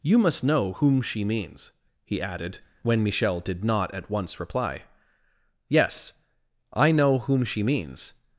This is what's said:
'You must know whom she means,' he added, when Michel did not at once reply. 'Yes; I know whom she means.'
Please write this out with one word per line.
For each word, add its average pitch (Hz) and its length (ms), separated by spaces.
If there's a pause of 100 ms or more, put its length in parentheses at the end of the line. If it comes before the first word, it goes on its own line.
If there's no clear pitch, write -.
'You 180 160
must 196 260
know 123 300
whom 135 300
she 110 240
means,' 104 480 (320)
he 92 160
added, 90 380 (240)
when 117 200
Michel 98 380
did 95 240
not 104 280
at 95 160
once 101 300
reply. 87 440 (840)
'Yes; - 460 (580)
I 147 200
know 143 260
whom 131 260
she 107 200
means.' 92 500 (240)